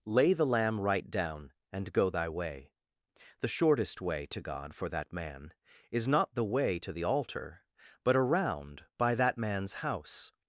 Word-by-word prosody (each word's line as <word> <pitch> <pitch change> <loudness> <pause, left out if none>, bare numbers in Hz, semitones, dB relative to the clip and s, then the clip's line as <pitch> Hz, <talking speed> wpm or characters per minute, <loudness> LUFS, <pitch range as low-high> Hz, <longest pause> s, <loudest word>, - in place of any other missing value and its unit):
"Lay 125 +11 +6
the 165 -4 +3
lamb 110 -4 +2
right 100 -1 +1
down, 75 -6 -4 0.2
and 95 0 -7
go 95 - +4
thy 85 -2 -1
way." 80 -4 -6 0.7
The - - -1
shortest 150 - +3
way 70 - -3
to - - -6
God 70 +2 -8
for - - -5
that - - -5
man 75 -4 -9 0.4
is 120 0 0
not 145 +2 +4
the 120 - 0
way 105 -5 +1
to - - -7
the 85 +1 -6
altar, 85 - -2 0.4
but 130 - +5
around 130 - +1
by 120 0 +3
that 125 0 +3
man's 100 -4 -3
house. - - -1
100 Hz, 170 wpm, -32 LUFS, 80-120 Hz, 0.7 s, Lay